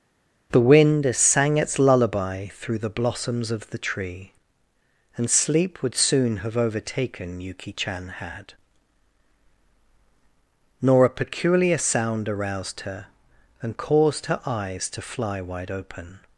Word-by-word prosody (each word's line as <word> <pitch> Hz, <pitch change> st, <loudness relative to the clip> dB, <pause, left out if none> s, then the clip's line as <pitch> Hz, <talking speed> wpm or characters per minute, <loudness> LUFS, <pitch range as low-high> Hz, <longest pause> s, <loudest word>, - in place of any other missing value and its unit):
The 130 Hz, -, +6 dB
wind 150 Hz, +2 st, +6 dB
sang 145 Hz, +2 st, +5 dB
its 150 Hz, -, -1 dB
lullaby 100 Hz, -8 st, +2 dB
through 110 Hz, +5 st, -7 dB
the 110 Hz, -, -5 dB
blossoms 120 Hz, +1 st, -4 dB
of 110 Hz, -2 st, -7 dB
the 115 Hz, -, -9 dB
tree, 95 Hz, -2 st, -7 dB, 0.8 s
and 120 Hz, 0 st, -3 dB
sleep 165 Hz, +5 st, +3 dB
would 130 Hz, -4 st, -4 dB
soon 125 Hz, -6 st, +3 dB
have 115 Hz, +3 st, -7 dB
overtaken 110 Hz, -, -4 dB
Yuki 95 Hz, +2 st, -12 dB
Chan 90 Hz, -4 st, -6 dB
had -, -, -13 dB, 2.3 s
nor 130 Hz, 0 st, +6 dB
a 125 Hz, -, +6 dB
peculiar 175 Hz, +6 st, 0 dB
sound 115 Hz, -4 st, -1 dB
aroused 100 Hz, -2 st, -6 dB
her -, -, -11 dB, 0.6 s
and 115 Hz, -2 st, -7 dB
caused 150 Hz, +3 st, +1 dB
her 165 Hz, -, -2 dB
eyes 100 Hz, -6 st, -5 dB
to -, -, -10 dB
fly 100 Hz, -1 st, -6 dB
wide 90 Hz, +1 st, -10 dB
open. 95 Hz, -1 st, -12 dB
115 Hz, 125 wpm, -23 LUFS, 95-130 Hz, 2.3 s, The